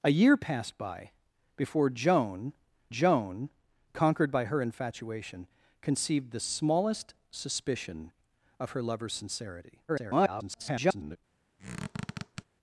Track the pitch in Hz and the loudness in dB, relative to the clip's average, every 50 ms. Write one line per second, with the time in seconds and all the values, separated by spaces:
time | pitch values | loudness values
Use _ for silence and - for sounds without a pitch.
0 | - 147 143 165 220 269 285 - - - 147 120 107 - _ - 113 98 87 85 | 4 4 6 8 8 8 8 6 4 -4 -4 -4 -4 -8 _ -8 -8 -8 -8 -10
1 | 98 - _ _ _ _ _ _ _ _ _ - 135 - - 156 143 135 127 113 | -12 -16 _ _ _ _ _ _ _ _ _ -4 -4 0 4 4 4 4 2 2
2 | 123 170 185 156 120 104 92 90 110 139 - _ _ _ _ _ _ _ 117 117 | 4 6 6 6 4 2 -4 -6 -8 -8 -10 _ _ _ _ _ _ _ 0 4
3 | 160 185 170 127 107 95 90 104 127 147 _ _ _ _ _ _ _ _ - - | 6 6 6 4 2 -2 -6 -8 -8 -8 _ _ _ _ _ _ _ _ 0 4
4 | 160 156 160 - 160 143 139 131 120 101 147 147 123 117 - - 131 117 - - | 4 4 4 4 0 2 2 -2 -2 0 -2 -2 -2 -2 -4 -4 -6 -6 -6 -10
5 | 117 113 110 110 107 - - 92 90 _ _ _ _ _ _ _ - - 139 - | -10 -8 -8 -8 -10 -10 -12 -12 -14 _ _ _ _ _ _ _ 0 0 0 0
6 | - - 156 143 131 120 117 113 - - - - 156 151 156 175 196 220 220 - | 2 0 0 -2 -2 -4 -8 -6 -4 -4 -4 0 0 2 2 2 2 0 -2 -4
7 | - - - _ _ _ - - - 143 - - _ 147 127 - - - 90 78 | -8 -16 -20 _ _ _ -14 -10 -8 -6 -6 -4 _ -4 -4 -4 -4 -10 -10 -10
8 | 80 82 _ _ _ _ _ _ _ _ _ _ 127 - - 135 120 117 113 110 | -12 -14 _ _ _ _ _ _ _ _ _ _ -10 -6 -6 -4 -4 -4 -4 -4
9 | 117 104 - - 107 98 - - 120 101 87 87 - - _ _ _ - 160 135 | -6 -8 -8 -8 -8 -8 -8 -10 -10 -12 -12 -14 -16 -20 _ _ _ -4 -4 -4
10 | 120 101 - 156 196 - - - 101 95 - _ - - 143 117 131 185 - - | -2 0 2 4 4 2 2 -4 -8 -10 -12 _ -6 -4 -4 2 2 2 2 2
11 | - - - _ _ _ _ _ _ _ _ _ 95 65 60 - - - _ - | -8 -10 -14 _ _ _ _ _ _ _ _ _ -14 -12 -10 -8 -10 -10 _ -10
12 | - - - - - _ _ - _ _ _ _ | -12 -10 -12 -14 -16 _ _ -20 _ _ _ _